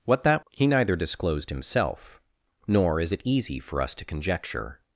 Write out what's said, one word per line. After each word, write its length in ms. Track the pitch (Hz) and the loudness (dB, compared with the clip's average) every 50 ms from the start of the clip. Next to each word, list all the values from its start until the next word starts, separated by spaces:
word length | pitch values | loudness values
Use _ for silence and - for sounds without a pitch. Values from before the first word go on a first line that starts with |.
| _ | _
What 180 | - 127 135 - | 0 0 2 4
that 200 | 151 151 151 - _ | 2 2 2 -2 _
he 160 | _ - 139 | _ 0 2
neither 300 | 143 143 131 123 104 92 | 4 4 2 2 2 0
disclosed 540 | 82 85 78 - - - 87 78 73 - - | 0 0 -2 -2 0 0 -2 0 -2 -4 -6
himself, 720 | 71 67 65 - - 127 101 67 - - - - - - _ _ _ _ _ _ _ _ _ | -6 -4 -2 0 0 0 0 -2 -4 -8 -14 -20 -20 -20 _ _ _ _ _ _ _ _ _
nor 340 | - 104 101 92 85 78 80 | 2 4 4 4 4 2 2
is 120 | 85 85 | 0 0
it 100 | 95 - - | -2 -2 -2
easy 340 | 127 135 131 110 - 69 65 | 0 0 0 0 -2 -6 -8
for 220 | - - 76 71 | -8 -4 -2 -2
us 140 | 67 65 - | -2 -2 -4
to 100 | - - | -6 -6
conjecture. 720 | - 78 76 73 92 90 85 - - - - 53 57 - _ _ _ _ | -8 -8 -4 -2 -2 -2 -2 -4 -8 -8 -8 -8 -8 -12 _ _ _ _